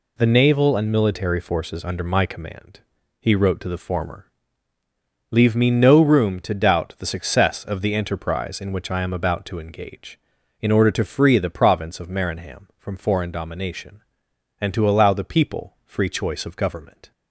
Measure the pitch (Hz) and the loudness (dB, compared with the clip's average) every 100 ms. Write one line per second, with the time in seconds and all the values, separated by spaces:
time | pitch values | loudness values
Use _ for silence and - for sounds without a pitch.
0 | _ _ 117 120 143 143 143 107 107 110 | _ _ 2 4 4 4 2 0 0 0
1 | 107 90 92 87 - 87 82 85 87 87 | 0 0 -2 -2 -2 -6 -4 -10 -8 -6
2 | 87 95 92 - 80 - - - _ _ | -2 -2 -2 -6 -14 -16 -20 -20 _ _
3 | _ _ 117 101 95 82 92 87 - 87 | _ _ 0 4 2 0 -6 -8 -6 -6
4 | 78 - _ _ _ _ _ _ _ _ | -6 -14 _ _ _ _ _ _ _ _
5 | _ _ _ 113 120 110 120 120 127 151 | _ _ _ 4 4 4 0 4 6 6
6 | 151 147 104 92 - 101 104 85 - - | 6 4 2 -4 -6 0 2 2 -2 -12
7 | 92 92 - 127 90 - - 98 104 104 | -10 -8 -2 2 2 0 -8 -4 -2 -4
8 | 101 98 - 73 60 - 98 95 - 92 | -4 -6 -4 -4 -6 -10 -8 -8 -6 -6
9 | 92 90 90 85 - 87 80 82 90 - | -4 -2 -2 -4 -6 -12 -12 -14 -14 -16
10 | - - _ _ _ _ 110 107 110 101 | -20 -20 _ _ _ _ 0 4 4 2
11 | 107 - 139 113 87 - 113 87 85 - | -4 2 4 4 0 2 2 2 -2 -12
12 | 87 95 90 80 82 65 98 _ - 95 | -8 -4 -4 -6 -14 -18 -20 _ -12 -6
13 | - 95 87 85 80 82 95 - - 101 | -2 -2 -2 -6 -8 -8 -8 -10 -16 -20
14 | _ _ _ _ _ _ 104 104 107 104 | _ _ _ _ _ _ -4 0 2 4
15 | 104 98 95 165 151 - - _ _ - | 4 2 0 0 0 -4 -12 _ _ -4
16 | 95 - 92 76 95 - 95 82 76 _ | -4 -2 -6 -6 -10 -4 -4 -4 -16 _
17 | - _ _ | -20 _ _